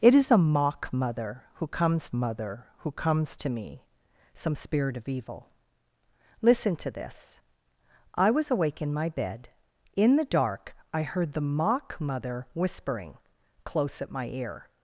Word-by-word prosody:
It 240 Hz, +4 st, +11 dB
is 275 Hz, -1 st, +7 dB
a 240 Hz, -, +11 dB
mock 145 Hz, -4 st, +3 dB
mother 120 Hz, -2 st, -3 dB
who 165 Hz, -, -4 dB
comes 165 Hz, 0 st, +1 dB
mother 115 Hz, -2 st, -3 dB
who 155 Hz, -, -4 dB
comes 155 Hz, 0 st, 0 dB
to 145 Hz, -, -2 dB
me 115 Hz, -4 st, -7 dB, 0.5 s
some 155 Hz, -2 st, -2 dB
spirit 140 Hz, -3 st, -1 dB
of 125 Hz, +2 st, -8 dB
evil. 130 Hz, -3 st, -7 dB, 0.9 s
Listen 225 Hz, -7 st, +5 dB
to -, -, -4 dB
this. -, -, -11 dB, 0.7 s
I 190 Hz, +4 st, +6 dB
was 300 Hz, +4 st, +2 dB
awake 160 Hz, -, +1 dB
in 145 Hz, -1 st, -1 dB
my 155 Hz, +2 st, 0 dB
bed. 115 Hz, -, -5 dB, 0.5 s
In 235 Hz, +7 st, +8 dB
the 315 Hz, -, +4 dB
dark 275 Hz, -, 0 dB, 0.2 s
I 160 Hz, -, +1 dB
heard 165 Hz, -1 st, -2 dB
the 155 Hz, -, -2 dB
mock 160 Hz, -, 0 dB
mother 130 Hz, -4 st, -4 dB
whispering, 135 Hz, -, -3 dB, 0.5 s
close 145 Hz, -3 st, -2 dB
at -, -, -8 dB
my 130 Hz, -3 st, -4 dB
ear. 125 Hz, -4 st, -7 dB
150 Hz, 155 wpm, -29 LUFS, 125-170 Hz, 0.9 s, It